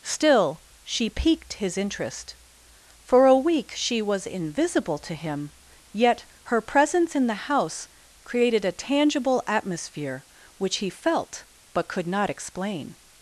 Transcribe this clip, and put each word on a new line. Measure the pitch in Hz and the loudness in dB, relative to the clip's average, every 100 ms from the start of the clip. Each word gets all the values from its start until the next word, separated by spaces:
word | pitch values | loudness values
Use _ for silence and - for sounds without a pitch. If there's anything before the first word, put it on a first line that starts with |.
Still, | - - 311 254 160 156 - - | -8 2 6 6 4 -2 -16 -20
she | - - 220 | -8 -4 -2
piqued | - - - - | 0 2 2 -2
his | - 190 180 | -6 -4 -2
interest; | 202 - 120 - - - - - - - - - | -4 -4 -8 -8 -16 -20 -20 -20 -20 -20 -20 -20
for | - 254 262 | 4 6 8
a | 262 | 6
week | 294 320 202 | 4 0 -2
she | - - 233 | -6 -2 -2
was | 208 196 - | 0 -2 -4
invisible | 185 156 151 339 311 196 147 | -6 -4 -2 0 0 -2 -6
to | - | -6
him, | 151 156 143 147 - - - - | -8 -6 -6 -8 -14 -20 -20 -12
yet | 202 240 226 - - | 0 2 2 -8 -20
her | - 233 | -4 -2
presence | - 277 294 359 339 | 2 2 4 2 2
in | 285 247 | 2 0
the | 202 | -2
house | - 285 160 - - - - - | -2 0 0 -6 -14 -20 -20 -20
created | - 240 240 220 | -6 0 2 2
a | 190 | 0
tangible | 170 - 285 302 294 247 254 - | -6 -2 2 2 2 0 0 0
atmosphere | 214 196 170 - - 143 131 - - - - | -2 -2 -8 -8 -8 -8 -8 -12 -20 -20 -6
which | 190 - | -4 -2
he | 190 | -6
felt | - 330 320 - - - _ _ | -4 -2 -2 -4 -14 -20 _ _
but | 180 170 | -6 -4
could | 196 170 | -6 -4
not | 196 190 | -2 -2
explain. | 185 - - 196 180 - - - - | -4 -10 -8 -6 -8 -10 -16 -20 -20